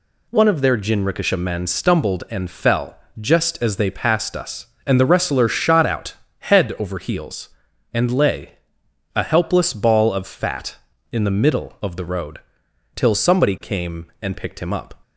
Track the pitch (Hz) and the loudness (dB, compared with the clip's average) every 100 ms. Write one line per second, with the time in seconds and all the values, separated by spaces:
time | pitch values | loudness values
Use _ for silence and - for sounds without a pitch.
0 | _ _ _ - 214 160 131 120 101 107 | _ _ _ 2 4 4 2 2 0 0
1 | 98 95 92 90 90 87 90 - - 175 | 0 -2 -4 -2 -2 -4 -4 -2 2 2
2 | 110 92 - 104 92 - 131 90 71 - | 2 -2 -6 -6 -6 0 0 0 -4 -14
3 | _ - 107 165 - - 117 98 101 - | _ -12 0 0 0 -2 -4 0 -2 0
4 | 120 110 - 78 - - - _ - 127 | -2 -2 -4 -10 -12 -14 -18 _ 0 2
5 | 131 175 - 135 113 - - 165 127 80 | 4 2 2 2 2 0 2 2 2 -2
6 | - - _ _ - 202 123 - 95 95 | -8 -18 _ _ 2 4 4 -4 -6 -4
7 | - 92 76 - - _ _ _ _ 117 | -4 -6 -6 -14 -16 _ _ _ _ -2
8 | 123 127 147 71 71 _ _ _ _ _ | 0 2 2 0 -10 _ _ _ _ _
9 | _ 110 95 160 170 180 170 104 117 110 | _ -4 2 2 4 0 0 0 2 4
10 | 110 98 95 - 101 67 - - _ _ | 4 0 -6 -6 -6 -6 -12 -16 _ _
11 | _ 117 101 98 135 123 69 - 98 87 | _ -2 0 2 2 0 -6 -8 -8 -6
12 | 85 90 76 - _ _ _ _ _ - | -6 -4 -6 -12 _ _ _ _ _ 0
13 | 120 104 - 185 117 92 - 98 87 85 | 2 2 2 4 2 -2 -4 -4 -4 -8
14 | 82 _ 101 92 - - 87 95 57 - | -12 _ -8 -6 -10 -8 -6 -6 -8 -20
15 | _ | _